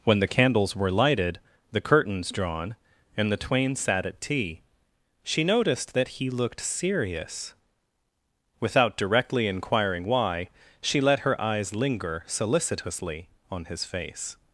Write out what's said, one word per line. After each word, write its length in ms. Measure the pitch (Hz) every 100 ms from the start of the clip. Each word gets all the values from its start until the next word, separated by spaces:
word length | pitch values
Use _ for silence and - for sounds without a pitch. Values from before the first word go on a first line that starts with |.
When 160 | - 104
the 80 | 98
candles 480 | - 127 113 98
were 160 | 95 98
lighted, 480 | 95 139 123 87 87 _ _ _
the 100 | 107
curtains 500 | - 151 - 95 -
drawn, 440 | - 90 82 90 113 _ _ _
and 160 | - 107
the 60 | 101
twain 380 | - 131 131
sat 300 | 135 - 95
at 140 | 90 -
tea, 420 | - 143 92 80 _ _ _ _ _ _
she 200 | - -
noticed 500 | 165 226 190 127 -
that 140 | 127 127 -
he 100 | 131
looked 300 | 123 120 -
serious. 960 | - - 180 196 101 90 - - - _ _ _ _ _ _ _ _ _ _ _
Without 380 | 113 135 117 -
directly 500 | 98 113 - 127 107
inquiring 580 | 95 - 113 101 87
why 440 | 92 127 104 85 92 _ - _
she 180 | - 151
let 220 | 135 139
her 200 | 143 123
eyes 340 | 110 107 101
linger 500 | 104 139 113 85 82 -
solicitously 1040 | - 107 160 - 98 - - 87 78 82 _ _
on 140 | 92 80
his 180 | 85
face. 540 | - 92 78 - - - _